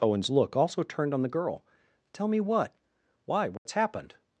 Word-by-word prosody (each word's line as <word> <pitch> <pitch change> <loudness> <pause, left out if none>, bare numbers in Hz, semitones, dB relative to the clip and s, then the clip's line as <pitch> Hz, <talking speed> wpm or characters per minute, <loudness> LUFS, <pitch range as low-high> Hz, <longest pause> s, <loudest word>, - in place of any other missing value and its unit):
Owen's 105 -1 +3
look 135 +1 +3
also 170 +1 +3
turned 150 -2 -2
on 135 - +1
the 130 - 0
girl. 165 +6 -3 0.5
"Tell 205 - -2
me 215 0 +2
what? 220 +1 +1 0.5
Why, - - +1
what's - - -11
happened?" 215 0 -1
165 Hz, 175 wpm, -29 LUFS, 130-210 Hz, 0.5 s, Owen's